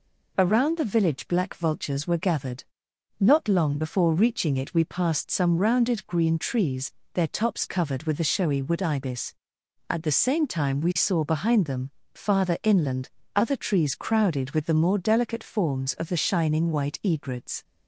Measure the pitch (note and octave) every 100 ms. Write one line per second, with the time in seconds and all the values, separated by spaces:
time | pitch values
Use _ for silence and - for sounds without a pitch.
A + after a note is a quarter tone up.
0 | _ _ _ - F3+ G#3+ D4 E4 A#3 A3
1 | F#3+ C3+ - F3 F#3+ - E3 D#3 - C#3
2 | D#3+ E3+ F#3+ D#3 C3+ B2+ - _ _ _
3 | _ _ G3+ D#4 - F#3 D3+ C#3+ D#3+ -
4 | E3+ D#3+ A#3 - D#3+ C3+ C3+ E3 D#3+ -
5 | F3 D#3 - - F3 E3+ G#3 B3 A#3+ A#3
6 | - E3+ E3 E3 - A#3+ D#3+ C3 - -
7 | - - E3 - A3+ - - F#3+ D3+ C3
8 | - D3+ D#3+ - E3+ C#3 C3+ E3+ F3 C#3+
9 | C3+ B2 - _ _ _ _ _ _ C3
10 | D#3+ C#3 - D#4 D4 E3 C#3 C#3 E3 -
11 | - F3 D3+ D3+ G3 A#3+ D3 B2+ C3+ -
12 | - - - G3 F3+ E3 G#3+ G3 D3 C3
13 | B2+ - - - A3 C#4 - F#3+ D3 -
14 | - A3 G#3 C#3 C3 D#3 D3+ D#3 E3+ G3
15 | G3 A3+ A#3+ - - - D#3+ C3+ C3+ -
16 | E3 E3+ - F#3 D#3+ D3+ E3+ D#3 C#3 -
17 | G3 D#3 - B2 - - _ _